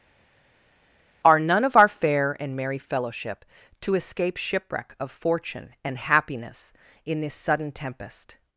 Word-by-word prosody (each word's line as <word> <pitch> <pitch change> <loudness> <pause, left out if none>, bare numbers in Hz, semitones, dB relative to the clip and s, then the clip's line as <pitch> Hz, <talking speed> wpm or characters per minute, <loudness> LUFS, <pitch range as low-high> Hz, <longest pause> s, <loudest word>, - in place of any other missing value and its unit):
Are 160 -1 +10
none 175 +7 +3
of 265 -3 +2
our 210 -1 +12
fair 145 -8 0
and 135 -2 -7
merry 135 +1 -4
fellowship 125 -4 -6 0.3
to 195 - 0
escape 180 0 0
shipwreck 190 0 -4
of 135 0 -6
fortune 165 -4 -4
and 135 -2 -6
happiness 140 -3 0 0.3
in 155 0 -4
this 150 -1 -3
sudden 150 -1 0
tempest? 130 -2 -9
150 Hz, 135 wpm, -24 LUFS, 135-170 Hz, 0.3 s, our